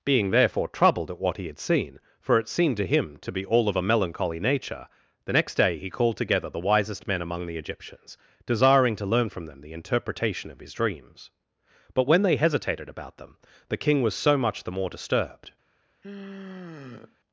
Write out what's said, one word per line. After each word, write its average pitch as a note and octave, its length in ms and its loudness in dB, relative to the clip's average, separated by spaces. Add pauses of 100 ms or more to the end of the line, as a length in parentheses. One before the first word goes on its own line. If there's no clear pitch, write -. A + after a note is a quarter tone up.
Being A2 280 2
therefore G#2+ 360 2
troubled G2 440 2
at F2 80 -8
what F#2 180 0
he F2+ 100 -6
had D2+ 120 -10
seen, E2+ 400 -2 (200)
for A#2+ 200 4
it A2+ 100 -4
seemed D#3 280 2
to G2 100 0
him F2 340 0
to - 100 -8
be F#2+ 140 -4
all A2+ 240 4
of F#2 60 -2
a F2+ 80 2
melancholy F#2 560 0
nature, G#2+ 480 -2 (380)
the G2 80 -4
next D3+ 220 0
day F#2 220 2
he F2+ 140 -8
called A#2 260 0
together F#2 320 0
the F2 100 -6
wisest G#2 480 0
men F#2 140 0
among F2 240 -4
the E2+ 120 -6
Egyptians, - 600 -12 (300)
desiring B2 480 4
to G2+ 100 -4
learn A2+ 240 2
from F2 160 -8
them C#2 160 -16
the D#2 120 -12
interpretation G2+ 760 -4
of D2 100 -16
his - 140 -16
dreams. - 560 -6 (640)
But C3 140 2
when F3 160 6
they F3 140 4
hesitated G#2+ 520 0
about - 280 -12
them, C2 200 -18 (320)
the G#2+ 80 -2
king D3 240 2
was A2+ 140 2
so D3 220 4
much A#2+ 260 0
the - 80 -6
more F#2 180 -2
disturbed. - 600 -4 (1800)